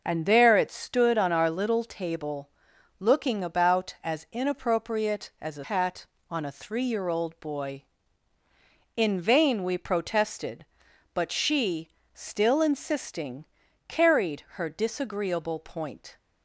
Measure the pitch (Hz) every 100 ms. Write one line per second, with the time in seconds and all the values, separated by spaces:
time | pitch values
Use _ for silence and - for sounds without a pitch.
0 | - 170 165 226 240 208 156 - - 247
1 | 240 226 180 170 165 165 208 226 226 -
2 | 180 165 151 147 143 _ _ _ _ _
3 | 196 240 285 214 175 175 175 185 185 -
4 | 165 160 - 233 269 277 247 226 220 220
5 | 214 208 - _ 160 143 139 196 180 -
6 | - _ _ 165 143 - - 226 254 214
7 | 180 165 165 - 156 147 139 139 _ _
8 | _ _ _ _ _ _ _ _ _ -
9 | 220 190 170 262 311 226 180 180 - 175
10 | 165 214 214 - 131 113 - _ _ _
11 | _ - 170 - - 294 220 165 165 _
12 | _ - - - 220 294 311 285 - 294
13 | - - 143 127 - _ _ _ - -
14 | 330 294 180 143 - - 165 - 220 -
15 | 254 202 196 175 160 160 - 170 151 -
16 | - - _ _